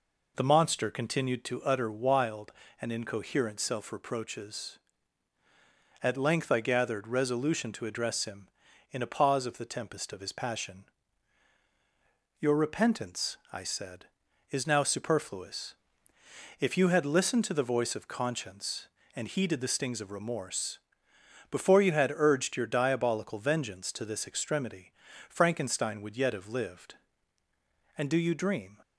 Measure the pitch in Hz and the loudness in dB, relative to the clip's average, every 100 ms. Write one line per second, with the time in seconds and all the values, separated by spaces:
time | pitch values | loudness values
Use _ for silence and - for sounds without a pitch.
0 | _ _ _ - 131 151 160 - 107 - | _ _ _ -2 6 6 6 0 -2 -2
1 | 117 143 131 123 - - 143 131 113 107 | -2 -2 0 -4 -4 -4 0 0 0 -2
2 | 127 135 120 107 104 - - _ 120 117 | 2 4 2 -4 -14 -20 -20 _ -6 -4
3 | 113 113 98 147 113 104 - 113 - 107 | -4 -6 -2 0 0 -2 -4 -4 -6 -12
4 | - 120 107 - 104 - - - _ _ | -6 -6 -6 -10 -10 -12 -12 -16 _ _
5 | _ _ _ _ _ _ _ _ _ _ | _ _ _ _ _ _ _ _ _ _
6 | 123 127 139 165 - 120 113 123 120 107 | -2 2 2 2 2 2 4 2 2 -2
7 | 110 123 131 123 143 165 117 101 113 110 | -2 0 0 0 0 0 -4 -6 -6 -2
8 | 117 - - 101 95 _ _ - _ 131 | -2 -2 -6 -8 -20 _ _ -20 _ -6
9 | 117 - 143 139 123 - 113 - 107 101 | -6 4 4 6 0 -6 -6 -6 -8 -10
10 | - 95 98 - 123 110 - 95 98 _ | -10 -8 -10 -6 -4 -4 -8 -12 -20 _
11 | _ _ _ _ _ _ _ _ _ _ | _ _ _ _ _ _ _ _ _ _
12 | _ _ _ _ 147 147 151 165 233 220 | _ _ _ _ 4 4 2 4 2 2
13 | 95 90 - - _ 95 95 - 95 90 | -4 -4 -6 -6 _ -10 -6 -8 -8 -14
14 | - _ _ _ _ 139 147 147 139 - | -20 _ _ _ _ -4 2 4 4 -2
15 | - 156 - 95 90 - - - _ _ | 2 2 2 -12 -10 -12 -12 -16 _ _
16 | _ _ - - - - 131 180 185 175 | _ _ -20 -20 -20 -2 0 4 6 4
17 | 143 160 185 240 - 151 123 120 113 107 | 4 2 4 0 2 0 2 2 0 -4
18 | - - 123 117 104 98 - - - _ | -8 -4 -2 -4 -10 -10 -8 -8 -12 _
19 | _ - 110 - 190 151 120 - 131 113 | _ -10 -4 -2 0 0 -2 -2 -2 -6
20 | 98 101 110 117 92 - - - _ _ | -8 -8 -6 -6 -4 -6 -6 -10 _ _
21 | _ _ - - - 135 - 196 196 151 | _ _ -20 -20 -8 -2 6 8 8 4
22 | 127 - 151 135 - - 110 123 127 131 | 2 4 4 4 0 -4 0 2 2 2
23 | 123 110 110 107 120 160 117 92 92 - | 2 0 -4 -4 0 0 -2 -8 -10 -8
24 | 110 107 - - - 151 117 92 92 _ | -6 -6 -6 -6 -2 -2 -4 -10 -20 _
25 | - - - - 170 165 135 - 113 104 | -20 -20 -18 2 2 2 -4 -2 -2 -4
26 | 104 107 131 104 98 123 98 90 - - | -8 -2 0 -2 -6 -6 -6 -8 -20 -20
27 | _ _ _ _ _ _ _ _ _ - | _ _ _ _ _ _ _ _ _ -6
28 | 147 165 170 165 185 175 95 - _ | 0 2 2 0 -2 -2 -6 -20 _